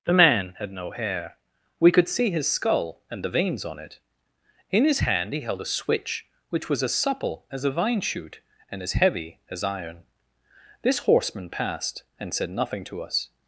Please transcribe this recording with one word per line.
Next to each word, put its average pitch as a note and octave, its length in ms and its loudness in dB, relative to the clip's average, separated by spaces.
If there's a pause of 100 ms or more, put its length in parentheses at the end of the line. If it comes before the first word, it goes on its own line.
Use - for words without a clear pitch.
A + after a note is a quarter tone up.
The F3 80 2
man B2 440 4
had G2+ 140 -6
no F2+ 200 -6
hair; F#2 440 -6 (440)
we E3+ 120 10
could F3+ 180 6
see - 220 0
his D#3+ 160 -2
skull F#2 540 -2 (100)
and G#2+ 120 -6
the F#2 60 -2
veins C3 360 -2
on D#2 120 -6
it. D2+ 220 -16 (720)
In A3+ 140 4
his D#4 140 2
hand F#2+ 340 0
he D3+ 80 -4
held G#2+ 200 -2
a F#2+ 60 -4
switch - 640 -4 (220)
which E3 200 -4
was B2+ 140 0
as - 100 -2
supple B3+ 580 -2
as C3+ 140 -6
a C#3 60 2
vine G3 300 0
shoot - 380 -6 (320)
and G2 100 -8
as F2+ 120 -6
heavy F#2+ 460 2 (100)
as F#2 140 -6
iron. F2 400 -6 (800)
This C4 160 2
horseman G#2 500 2
passed - 540 -6 (160)
and F#2 140 -6
said F2 160 -2
nothing G2 360 -4
to F2+ 160 -8
us. - 280 -6 (180)